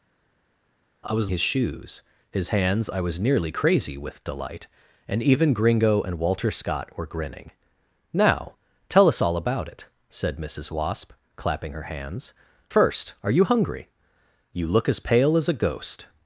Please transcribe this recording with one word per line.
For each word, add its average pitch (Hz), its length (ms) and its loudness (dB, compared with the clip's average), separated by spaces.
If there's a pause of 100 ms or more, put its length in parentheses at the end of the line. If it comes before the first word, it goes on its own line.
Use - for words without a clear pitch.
(1040)
I - 60 -2
was 107 200 0
his 90 120 0
shoes, - 640 -2 (280)
his 95 200 -2
hands 101 400 2
I 95 100 -4
was 87 200 -2
nearly 104 300 2
crazy 151 460 0
with 69 260 -10
delight, 69 440 -8 (420)
and 113 140 -2
even 147 320 4
Gringo 110 480 2
and 87 160 -4
Walter 92 320 0
Scott - 480 -4
were 82 80 -6
grinning. - 460 -8 (600)
"Now, 175 400 2 (380)
tell 190 180 8
us - 140 2
all 85 160 2
about 104 300 -2
it," - 180 -18 (240)
said 80 280 -4
Missus 76 320 -6
Wasp, 80 440 -4 (220)
clapping 76 360 -4
her 76 120 -10
hands, 76 500 -8 (340)
"first, - 460 0 (100)
are 101 60 0
you 160 120 4
hungry? 180 460 0 (640)
You 85 160 -2
look 107 200 2
as 120 120 0
pale 139 360 4
as 160 120 0
a 135 100 -2
ghost. - 480 -4 (180)